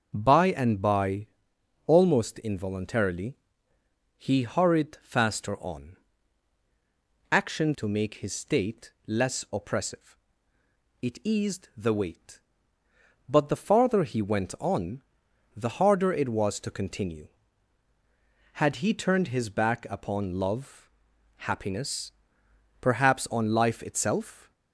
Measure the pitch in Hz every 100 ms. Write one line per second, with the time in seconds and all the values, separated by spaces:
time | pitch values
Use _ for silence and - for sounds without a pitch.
0 | _ 107 110 151 185 180 123 101 104 101
1 | 98 98 107 _ _ _ _ _ - 160
2 | 185 135 110 - 110 98 95 95 92 120
3 | 98 87 104 - _ _ _ _ _ _
4 | _ _ - 131 113 - 180 165 151 -
5 | - 123 113 - - 101 90 76 73 90
6 | _ _ _ _ _ _ _ _ _ _
7 | _ _ _ 175 - - 156 143 107 104
8 | 107 - 101 - - 143 98 - - _
9 | - 110 131 - - 104 - 110 - -
10 | _ _ _ _ _ _ _ _ _ _
11 | 123 - 214 214 202 180 - - 110 107
12 | 90 80 - - _ _ _ _ _ _
13 | _ _ - 147 147 147 - 214 247 214
14 | 147 113 101 202 190 - 160 175 85 131
15 | _ _ _ _ _ - 117 - 196 196
16 | 190 151 131 110 104 - - - 95 -
17 | 95 78 76 _ _ _ _ _ _ _
18 | _ _ _ _ _ - 151 139 196 214
19 | - 190 160 123 113 113 110 117 - 98
20 | - 101 98 90 95 113 135 - _ _
21 | _ _ _ _ - 95 101 95 143 -
22 | - _ _ _ _ _ _ _ 127 120
23 | 135 127 - 117 110 110 117 113 - -
24 | 107 165 226 - - _ _